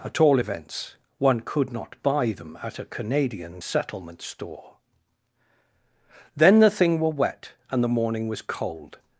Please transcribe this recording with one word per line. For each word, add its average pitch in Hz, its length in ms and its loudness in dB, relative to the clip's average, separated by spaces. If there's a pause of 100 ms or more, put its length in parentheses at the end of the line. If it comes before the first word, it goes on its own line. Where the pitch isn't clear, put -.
At - 160 -6
all 143 200 6
events, 95 580 -6 (220)
one 127 240 2
could 131 300 -2
not - 300 -10
buy 139 300 0
them 120 300 -12
at 113 160 -10
a 101 80 -10
Canadian 107 760 -4
settlement 90 640 -6
store. - 540 -14 (1600)
Then 180 240 8
the 220 100 8
thing 170 300 2
were 160 100 0
wet 139 440 -4 (180)
and 123 120 0
the 120 40 0
morning 113 400 0
was 110 160 -6
cold. 82 560 -8 (220)